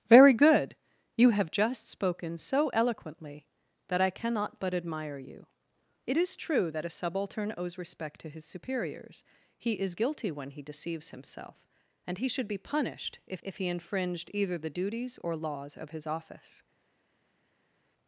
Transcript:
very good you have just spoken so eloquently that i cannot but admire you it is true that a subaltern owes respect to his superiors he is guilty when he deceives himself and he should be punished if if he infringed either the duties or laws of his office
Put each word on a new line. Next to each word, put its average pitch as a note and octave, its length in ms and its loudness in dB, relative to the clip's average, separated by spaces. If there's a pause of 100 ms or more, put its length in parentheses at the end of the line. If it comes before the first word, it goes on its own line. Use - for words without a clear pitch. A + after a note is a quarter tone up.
very C4 260 12
good A3+ 420 6 (400)
you A#3+ 140 8
have G3+ 220 2
just A#3 360 -2
spoken E3+ 500 -4
so C#4 320 0
eloquently D#3+ 760 -4 (420)
that F3+ 140 0
i F#3 80 4
cannot A3 500 -4
but F#3 140 -2
admire D#3 460 -4
you - 260 -14 (640)
it C4 100 0
is F4 180 -2
true G#3 360 -2
that D#3 140 -6
a E3+ 40 -4
subaltern G3 680 -4
owes F3+ 200 -6
respect E3 440 -10
to D#3+ 80 -12
his D3+ 140 -12
superiors - 800 -8 (360)
he A#3 140 -2
is F#3+ 200 -4
guilty A3+ 400 -4
when C#3 200 -8
he C#3+ 100 -12
deceives D3+ 480 -8
himself - 580 -14 (400)
and F3+ 100 -4
he A#3+ 120 -2
should A#3 180 -2
be G3+ 100 -4
punished F#3+ 720 -4
if - 160 -4
if - 160 -2
he F#3 100 -2
infringed F3 680 -2
either F#3 240 0
the D#3 100 -4
duties G#3 540 -4
or E3+ 120 -2
laws D3 420 -6
of D3+ 120 -10
his D#3 160 -8
office - 560 -8 (1500)